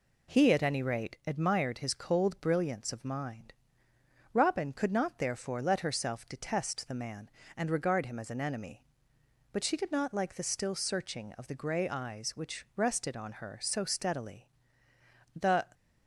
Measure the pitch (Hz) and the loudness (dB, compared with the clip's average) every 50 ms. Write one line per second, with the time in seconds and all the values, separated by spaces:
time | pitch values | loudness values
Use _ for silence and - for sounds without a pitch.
0 | _ _ _ _ _ - - 254 294 254 160 143 151 143 143 135 127 131 123 117 | _ _ _ _ _ 2 6 8 8 8 8 6 4 2 2 2 0 0 0 0
1 | 113 - - _ _ 160 147 143 160 180 202 190 147 123 120 - 143 135 - _ | -2 -6 -10 _ _ -4 0 2 4 4 4 4 2 0 -2 -2 -4 -4 -4 _
2 | - - 170 175 185 196 180 - - 160 165 180 180 147 123 104 - - 131 117 | 0 2 2 4 4 2 0 0 0 2 2 2 2 0 -4 -6 -6 -8 -8 -6
3 | - 131 135 139 139 123 110 113 117 - - _ _ _ _ _ _ _ _ _ | -6 -4 -4 -4 -4 -6 -8 -10 -16 -20 -20 _ _ _ _ _ _ _ _ _
4 | _ _ _ _ - _ - 226 277 359 359 190 151 139 135 - - 196 196 220 | _ _ _ _ -20 _ 4 6 6 6 4 2 -2 -2 -2 0 0 2 4 2
5 | 285 349 - - 147 123 123 - - - 123 123 123 170 196 185 - 156 131 - | 2 2 0 0 0 0 0 -2 -4 -4 -4 0 2 2 2 2 2 -2 -2 0
6 | - 123 117 - - _ - - - - 226 185 - - - - - - 131 123 | -2 -2 -4 -4 -8 _ -12 -10 -6 -2 -2 -2 -2 -2 -6 -8 -6 -6 -6 -6
7 | 117 117 107 101 107 - _ - - - - - 165 156 160 151 147 180 185 185 | -6 -6 -8 -12 -14 -16 _ -20 -20 -18 -6 -4 0 0 0 2 2 2 2 2
8 | 143 123 120 117 113 - 117 127 139 147 139 113 104 87 - - _ _ _ _ | 0 -2 -6 -8 -6 -4 -4 -2 -2 -2 -2 -4 -6 -10 -12 -16 _ _ _ _
9 | _ _ _ _ _ _ _ _ _ _ - 202 - - - 294 392 370 302 285 | _ _ _ _ _ _ _ _ _ _ -4 -2 -2 0 -2 -2 -2 -2 0 -2
10 | 285 - - 202 190 175 - - 175 - - - 196 196 190 - - - 202 185 | -2 0 -2 -2 -2 -2 -4 -6 -4 -4 -2 -2 -2 -2 -2 -2 -2 -2 -2 -4
11 | - - - 120 107 107 - - 123 - 143 131 147 151 160 170 185 151 123 131 | -4 -6 -10 -10 -10 -10 -12 -14 -10 -10 -8 -6 -4 -2 0 0 0 0 -2 -4
12 | 127 120 107 107 113 - - 147 156 - - - - _ _ - 214 240 233 - | -4 -6 -8 -6 -8 -8 -6 -6 -8 -8 -8 -12 -12 _ _ 0 0 0 0 -2
13 | - 143 120 117 107 107 107 - 117 101 104 113 - - - 214 196 - - - | -4 -4 -6 -6 -8 -8 -10 -10 -10 -10 -10 -6 -4 -2 -2 -2 0 -2 -2 -2
14 | - 185 165 139 113 107 98 120 - _ _ _ _ _ _ _ _ _ _ _ | 0 -2 -2 -2 -6 -8 -12 -16 -20 _ _ _ _ _ _ _ _ _ _ _
15 | _ - _ _ _ _ _ 165 - 190 185 175 - _ - _ _ _ _ _ | _ -20 _ _ _ _ _ 0 4 4 4 4 2 _ -14 _ _ _ _ _
16 | _ | _